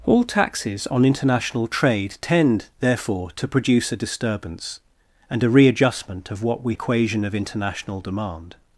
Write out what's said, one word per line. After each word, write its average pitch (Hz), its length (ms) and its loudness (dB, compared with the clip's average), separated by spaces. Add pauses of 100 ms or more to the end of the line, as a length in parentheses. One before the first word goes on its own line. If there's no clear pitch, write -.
All 240 200 4
taxes 117 640 -2
on 127 180 4
international 127 600 0
trade 104 540 0
tend, 147 440 2 (140)
therefore, 104 560 -2
to - 120 -4
produce 123 440 2
a 120 40 -2
disturbance, - 840 -6 (500)
and 120 140 -2
a 120 60 2
readjustment 120 800 4
of 104 120 -6
what 117 200 -2
we 117 120 -2
equation 110 540 0
of 101 80 -4
international 101 640 -6
demand. 92 560 -8 (220)